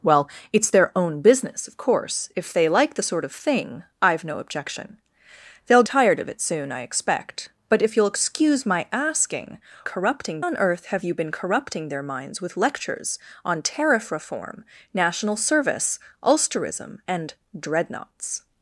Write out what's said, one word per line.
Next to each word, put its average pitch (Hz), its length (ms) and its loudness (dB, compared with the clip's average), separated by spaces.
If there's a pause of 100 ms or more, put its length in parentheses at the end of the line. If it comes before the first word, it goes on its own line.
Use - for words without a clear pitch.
Well, 147 260 4 (220)
it's 214 200 2
their 185 260 6
own 165 260 0
business, 233 460 2
of - 100 -20
course; - 560 -2
if - 200 -8
they 160 160 4
like 262 240 2
the 190 100 -4
sort 170 220 -4
of - 80 -10
thing, 185 500 -4 (180)
I've 165 220 2
no 160 160 -8
objection. - 580 -10 (680)
They'll 247 180 8
tired 233 340 4
of - 100 -6
it - 120 -12
soon, 143 300 -4
I 127 100 -6
expect... - 680 -4 (200)
But, 220 120 4
if 220 140 2
you'll 208 180 4
excuse - 520 2
my 180 260 0
asking, 269 680 -4 (260)
corrupting 185 580 -2
on 349 160 -2
earth 175 300 0
have 190 160 -4
you 175 100 -2
been 160 180 -4
corrupting 185 580 -4
their 143 120 -6
minds 139 400 -10
with 180 160 -8
lectures - 600 -4 (260)
on 170 160 -2
Tariff 285 500 0
Reform, - 540 -10 (300)
National 196 420 0
Service, - 600 0 (240)
Ulsterism - 840 0
and 165 280 -4 (200)
Dreadnoughts? - 880 -6 (160)